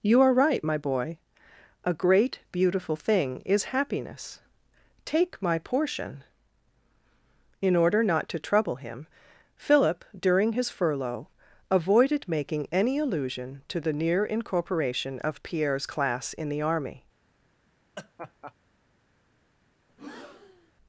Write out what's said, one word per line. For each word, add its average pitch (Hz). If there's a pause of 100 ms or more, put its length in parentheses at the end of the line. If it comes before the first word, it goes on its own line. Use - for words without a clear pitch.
"You 220
are 262
right, 269
my 156
boy. 139 (680)
A 175
great, 190 (120)
beautiful 180
thing 156
is 202
happiness. - (640)
Take 349
my 170
portion..." 160 (1400)
In 185
order 175
not 175
to 160
trouble 202
him, 123 (500)
Philip 226 (160)
during 190
his 240
furlough 135 (420)
avoided 202
making 151
any 233
allusion 139
to 170
the 151
near 165
incorporation 165
of -
Pierre's 147
class 127
in 151
the 147
army. 151 (3750)